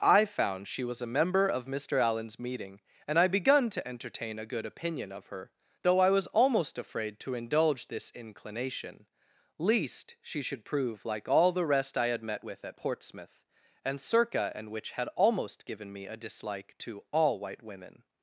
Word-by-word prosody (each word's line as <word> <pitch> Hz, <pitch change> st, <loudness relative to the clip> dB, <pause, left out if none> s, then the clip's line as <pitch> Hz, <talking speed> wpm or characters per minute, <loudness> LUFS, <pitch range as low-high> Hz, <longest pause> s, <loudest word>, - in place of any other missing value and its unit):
I 210 Hz, -, +8 dB
found 100 Hz, -, -2 dB
she 130 Hz, -, -2 dB
was 120 Hz, -1 st, -4 dB
a 120 Hz, -, -4 dB
member 180 Hz, +10 st, +3 dB
of 130 Hz, -10 st, -2 dB
Mister 140 Hz, +1 st, 0 dB
Allen's 115 Hz, -1 st, 0 dB
Meeting, 120 Hz, -6 st, -7 dB, 0.3 s
and 150 Hz, +3 st, +4 dB
I 180 Hz, -, +8 dB
begun 235 Hz, +8 st, +5 dB
to 205 Hz, -, -3 dB
entertain 115 Hz, -3 st, -6 dB
a 110 Hz, -, -7 dB
good 115 Hz, 0 st, -5 dB
opinion 165 Hz, -, -5 dB
of 100 Hz, 0 st, -11 dB
her, 95 Hz, -, -10 dB, 0.3 s
though 180 Hz, +1 st, +5 dB
I 185 Hz, 0 st, +7 dB
was 195 Hz, -1 st, +3 dB
almost 225 Hz, -, +3 dB
afraid 110 Hz, -1 st, -5 dB
to 130 Hz, -, -4 dB
indulge 140 Hz, +3 st, +2 dB
this -, -, -3 dB
inclination, 115 Hz, +2 st, -7 dB, 0.5 s
least 185 Hz, -, +1 dB
she 150 Hz, -, -5 dB
should 130 Hz, -4 st, -4 dB
prove 125 Hz, -8 st, -2 dB
like 105 Hz, -2 st, -4 dB
all 180 Hz, +2 st, +6 dB
the 180 Hz, -2 st, 0 dB
rest 135 Hz, -1 st, +1 dB
I 120 Hz, -, +3 dB
had 120 Hz, -1 st, -1 dB
met 110 Hz, -1 st, -5 dB
with -, -, -10 dB
at -, -, -10 dB
Portsmouth, -, -, -6 dB, 0.4 s
and 135 Hz, +1 st, -1 dB
circa 235 Hz, -, +3 dB
and 105 Hz, 0 st, -10 dB
which 110 Hz, -1 st, -6 dB
had 125 Hz, -, -3 dB
almost 205 Hz, +2 st, +2 dB
given 105 Hz, -2 st, -9 dB
me 100 Hz, -1 st, -10 dB
a 110 Hz, -, -8 dB
dislike 105 Hz, -3 st, -5 dB
to 110 Hz, -4 st, -8 dB
all 150 Hz, -6 st, +4 dB
white 100 Hz, -, -9 dB
women. 100 Hz, -4 st, -14 dB
125 Hz, 190 wpm, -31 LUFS, 110-170 Hz, 0.5 s, I